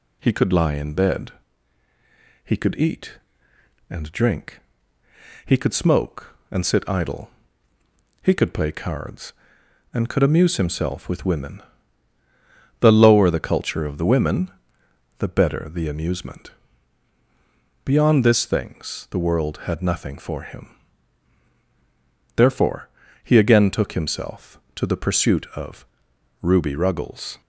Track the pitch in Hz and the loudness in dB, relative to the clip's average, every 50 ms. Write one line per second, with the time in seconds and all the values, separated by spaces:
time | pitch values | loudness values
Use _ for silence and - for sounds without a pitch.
0 | _ _ _ _ - 120 107 - 110 92 92 87 82 78 73 73 73 76 76 90 | _ _ _ _ -2 -2 2 2 0 2 4 2 2 2 -2 -4 -6 -4 -2 0
1 | 95 92 71 64 - - - _ _ _ _ _ _ _ _ _ _ _ _ _ | 0 0 0 -4 -8 -14 -18 _ _ _ _ _ _ _ _ _ _ _ _ _
2 | _ _ _ _ _ _ _ _ _ - 113 - - 95 - - 156 160 - - | _ _ _ _ _ _ _ _ _ -4 -4 0 0 -4 -2 0 -2 -2 -2 -6
3 | - - - - _ _ _ _ _ _ _ _ _ _ _ _ _ _ - 82 | -14 -20 -20 -20 _ _ _ _ _ _ _ _ _ _ _ _ _ _ -10 -8
4 | 78 78 - - 117 120 95 65 - - - - _ _ _ _ _ _ _ _ | -8 -10 -4 -2 0 0 0 -4 -8 -16 -20 -20 _ _ _ _ _ _ _ _
5 | _ _ _ _ - - - - _ - 135 123 - 110 - - - 170 151 92 | _ _ _ _ -20 -20 -20 -20 _ 0 0 0 0 -4 -4 0 0 2 2 2
6 | 62 - _ - - - _ _ _ _ - 92 90 - - 101 - - 98 92 | 0 -4 _ -20 -20 -20 _ _ _ _ -6 -4 -2 0 -2 -2 -2 -2 -4 -2
7 | 82 69 - - - - _ _ _ _ _ _ _ _ _ _ _ _ _ _ | -2 -4 -6 -10 -12 -16 _ _ _ _ _ _ _ _ _ _ _ _ _ _
8 | _ _ _ _ _ - 190 - 117 87 - - 80 76 78 - - - 78 71 | _ _ _ _ _ -2 2 2 0 -2 0 -4 -4 -4 -4 -8 -8 -8 -8 -8
9 | 80 - - - - - _ _ _ _ _ _ _ _ _ _ _ _ - 120 | -10 -12 -14 -16 -18 -20 _ _ _ _ _ _ _ _ _ _ _ _ -4 -4
10 | 113 117 - 139 139 143 151 165 180 175 - - 92 87 - - 80 69 - - | -4 -2 0 0 2 4 4 4 4 2 2 0 -2 -2 -2 -4 -4 -4 -4 -8
11 | - - 87 - - 92 85 73 69 69 67 - - _ _ _ _ _ _ _ | -6 -8 -8 -4 -2 -2 -2 -2 -4 -10 -14 -16 -20 _ _ _ _ _ _ _
12 | _ _ _ _ _ _ _ _ _ _ _ _ _ _ _ _ - 113 110 110 | _ _ _ _ _ _ _ _ _ _ _ _ _ _ _ _ 4 6 8 8
13 | 110 110 107 104 98 90 80 80 - - 90 71 - - - 85 78 73 71 73 | 8 8 8 8 6 4 2 0 -2 -2 -2 -2 -2 -4 -6 -4 -6 -6 -4 -2
14 | 85 92 127 135 92 78 92 151 185 - _ _ _ _ _ _ _ _ _ _ | 0 0 2 2 2 0 0 -2 -4 -6 _ _ _ _ _ _ _ _ _ _
15 | _ _ _ _ - 90 - 104 90 78 80 - - 80 80 87 82 76 73 76 | _ _ _ _ -8 -2 2 2 0 2 0 -6 -10 -10 -8 -6 -6 -4 -4 -4
16 | 78 85 90 - - 87 - - _ - _ _ _ _ _ _ _ _ _ _ | -4 -4 -4 -6 -8 -14 -18 -16 _ -20 _ _ _ _ _ _ _ _ _ _
17 | _ _ _ _ _ _ _ _ _ _ _ _ _ _ _ _ _ 139 135 151 | _ _ _ _ _ _ _ _ _ _ _ _ _ _ _ _ _ 0 2 2
18 | 151 156 156 143 117 117 117 - - - - 73 65 - - - - - - - | 4 4 4 4 4 4 2 2 -2 -2 -4 -4 -4 -8 -16 -18 -16 -16 -16 -16
19 | - _ - 92 85 85 85 82 78 76 78 - - - 85 80 92 90 87 - | -14 _ -4 -2 0 0 0 0 -2 -4 -6 -8 -8 -8 -6 -4 -2 -4 -4 -4
20 | - 71 71 71 - - 80 69 71 - - - - - _ _ _ _ _ _ | -6 -12 -12 -10 -10 -10 -10 -10 -10 -14 -16 -16 -18 -20 _ _ _ _ _ _
21 | _ _ _ _ _ _ _ _ _ _ _ _ _ _ _ _ _ _ _ _ | _ _ _ _ _ _ _ _ _ _ _ _ _ _ _ _ _ _ _ _
22 | _ _ _ _ _ _ _ - 120 131 - - 92 67 - - - _ _ _ | _ _ _ _ _ _ _ 2 2 2 4 0 -2 -2 -2 -8 -16 _ _ _
23 | _ _ _ _ _ - 127 113 104 110 113 107 101 98 - - 104 - - 92 | _ _ _ _ _ 4 4 4 6 6 6 6 6 4 2 -2 -4 -2 -2 -6
24 | 80 76 - - - - - - - - - - _ _ _ - - 92 - - | -4 -4 -6 -8 -8 -10 -12 -16 -20 -20 -20 -20 _ _ _ -6 -2 -2 -2 -2
25 | - 98 92 - - 123 95 80 - - - - 73 76 - - - _ _ _ | -2 -2 -2 0 2 2 2 2 0 -6 -12 -10 -10 -10 -14 -20 -20 _ _ _
26 | _ _ _ _ _ _ _ _ - 87 92 92 76 73 69 73 90 95 90 78 | _ _ _ _ _ _ _ _ 0 2 2 2 2 0 -4 -2 -2 -2 -2 -4
27 | 64 - - - - - - - _ | -8 -10 -12 -16 -16 -16 -16 -18 _